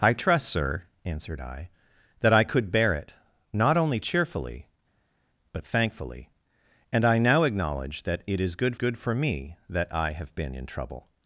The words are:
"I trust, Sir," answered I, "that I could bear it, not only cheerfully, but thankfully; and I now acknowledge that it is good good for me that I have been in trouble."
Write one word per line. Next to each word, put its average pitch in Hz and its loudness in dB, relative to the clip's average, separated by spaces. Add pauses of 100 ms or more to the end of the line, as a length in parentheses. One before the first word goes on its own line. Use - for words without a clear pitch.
"I 113 6
trust, 165 2
Sir," 76 -2 (200)
answered 78 -6
I, 67 -12 (520)
"that 110 6
I 110 6
could 110 0
bear 110 2
it, - -8 (400)
not 123 2
only 151 0
cheerfully, 71 -4 (840)
but - -8
thankfully; 76 -4 (640)
and 113 4
I 117 6
now 127 6
acknowledge 76 -2
that 87 -2
it 98 -2
is 90 0
good 123 -2
good 120 -2
for 117 -4
me 107 -4 (120)
that 85 -2
I 80 0
have 78 -10
been 69 -4
in 64 -8
trouble." 65 -10 (180)